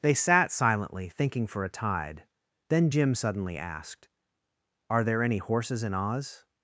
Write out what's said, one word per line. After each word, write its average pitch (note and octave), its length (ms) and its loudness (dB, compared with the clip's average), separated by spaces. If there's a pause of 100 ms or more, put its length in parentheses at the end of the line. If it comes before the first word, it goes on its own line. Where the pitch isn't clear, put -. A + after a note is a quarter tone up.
They D3 120 4
sat F3 380 4
silently G#2 580 0
thinking B2 400 -2
for G2 160 -4
a F#2 60 -4
tide. D#2+ 540 -6 (460)
Then E3 200 4
Jim C#3 280 2
suddenly G2 440 -2
asked: D#2+ 520 -12 (840)
"Are A2+ 140 4
there A2+ 180 2
any A#2 160 2
horses A2+ 440 -2
in G2 120 -2
Oz?" A2 500 -4 (180)